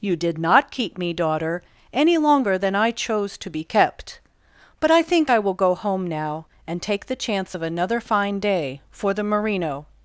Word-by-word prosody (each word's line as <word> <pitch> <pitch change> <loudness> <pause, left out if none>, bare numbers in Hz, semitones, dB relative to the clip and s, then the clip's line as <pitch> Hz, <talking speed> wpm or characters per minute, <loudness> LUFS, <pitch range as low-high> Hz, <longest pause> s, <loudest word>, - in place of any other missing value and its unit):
"You 190 -4 0
did 170 -1 -3
not 240 - +5
keep 225 -9 -4
me, 175 -1 -3
daughter, 165 0 -2 0.3
any 320 +6 +4
longer 285 -11 +4
than 195 0 -1
I 215 +3 +3
chose 215 -3 -3
to 190 - -10
be 155 0 -6
kept. - - 0 0.6
But 310 - +2
I 330 +1 +7
think 325 -3 +2
I 240 -3 +5
will 200 -3 -1
go 185 -1 +3
home 190 -2 -3
now, 155 -1 -5 0.2
and 170 +2 -6
take 200 +1 -3
the 260 0 -5
chance 195 -6 -3
of 170 - -7
another 175 +8 -1
fine 205 -3 0
day 160 -10 -2
for 200 -1 -2
the 210 +1 -3
merino." 195 -9 -2
195 Hz, 195 wpm, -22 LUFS, 170-225 Hz, 0.6 s, I